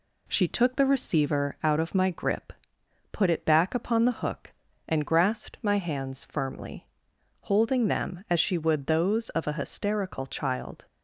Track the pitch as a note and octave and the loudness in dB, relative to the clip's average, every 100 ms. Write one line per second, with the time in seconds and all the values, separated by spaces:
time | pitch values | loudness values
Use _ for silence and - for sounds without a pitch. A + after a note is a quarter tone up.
0 | _ _ _ - E3+ - A#3+ - C4+ C4+ | _ _ _ 0 0 2 0 2 2 4
1 | - D#3 D3 D3 C#3+ - D#3+ D3+ E3 F#3 | 4 2 2 0 -2 -2 0 0 0 0
2 | F#3 E3+ C#3 - - - _ _ _ _ | 0 0 -4 -4 -8 -20 _ _ _ _
3 | _ - F3+ E3+ - D#3 F3+ A#3+ - A3+ | _ 0 0 2 4 4 4 -4 0 2
4 | A#3+ A#3 C#3 - - _ _ _ - D#3 | 2 0 -4 -4 -12 _ _ _ -2 -2
5 | D3 E3 F#3+ A3+ - - G#3 G3+ F3 C#3 | 2 2 2 0 -10 -6 0 0 0 -4
6 | C3+ C3+ - D3+ C3+ - - - _ _ | -4 -6 -4 -4 -4 -6 -8 -10 _ _
7 | _ _ _ _ - G3+ A3+ B3+ G#3+ B2 | _ _ _ _ -2 0 2 2 0 0
8 | B2+ D#3+ - E3+ - F3 D#3+ D3+ C#3 D#3+ | -2 -8 -2 -2 0 0 2 0 2 2
9 | F3+ A3 - E3 D#3 D3 C3 - G3+ G#3+ | 2 0 0 -2 -2 -4 -4 -2 -2 -2
10 | F#3+ - C3+ - C#3 B2+ B2 - - _ | -4 -6 -8 -4 -2 -2 -6 -12 -18 _